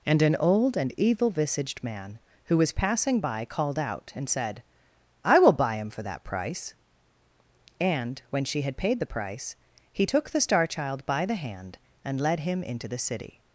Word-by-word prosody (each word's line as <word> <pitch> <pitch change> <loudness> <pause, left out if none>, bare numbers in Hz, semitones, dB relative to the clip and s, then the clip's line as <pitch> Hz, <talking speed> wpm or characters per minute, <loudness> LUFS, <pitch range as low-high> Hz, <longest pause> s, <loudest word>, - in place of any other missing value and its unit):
And 155 +1 +4
an 155 0 +6
old 210 - +4
and 130 -2 -1
evil 235 +3 +3
visaged 150 - -2
man 105 -2 -9 0.3
who 170 - +3
was 160 -1 +4
passing 230 +5 +1
by 110 - -4
called 145 +3 -3
out, 150 - -5
and 135 +1 -6
said, - - 0 0.6
'I - - +8
will - - +10
buy 110 - 0
him 105 0 -6
for 110 0 -10
that 95 -4 -9
price,' - - -6 1.1
and, 140 -8 -1
when 140 0 -2
she 145 +2 -1
had 140 -2 -5
paid 240 +6 0
the - - -3
price, - - -7 0.4
he 195 - +1
took 285 +9 +1
the 310 - 0
Star 165 -10 +5
Child 140 -4 -5
by 140 +6 0
the 230 - -1
hand 95 - -10 0.3
and 135 -1 -4
led 155 +3 +1
him 180 +3 -3
into 120 -8 -7
the 125 - -6
city. - - -4
150 Hz, 190 wpm, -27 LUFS, 125-185 Hz, 1.1 s, will